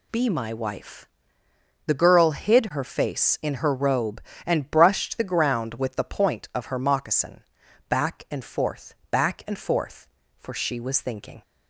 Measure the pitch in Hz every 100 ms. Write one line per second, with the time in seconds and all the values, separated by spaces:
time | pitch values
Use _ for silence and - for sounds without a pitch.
0 | _ 226 247 156 113 113 110 101 - -
1 | - _ _ _ _ _ _ _ - 139
2 | 175 180 165 147 - 233 220 147 127 -
3 | 117 - - - 151 143 156 131 139 131
4 | 113 104 - - - 165 139 156 175 196
5 | - - 190 175 147 123 113 120 131 -
6 | - - 185 110 - - - 127 131 139
7 | - - - - _ _ _ - _ 131
8 | 156 - - 143 - - 123 - - -
9 | _ 123 160 - - 208 - 127 62 -
10 | - _ _ _ - 120 - 120 120 135
11 | - 107 - 104 _ _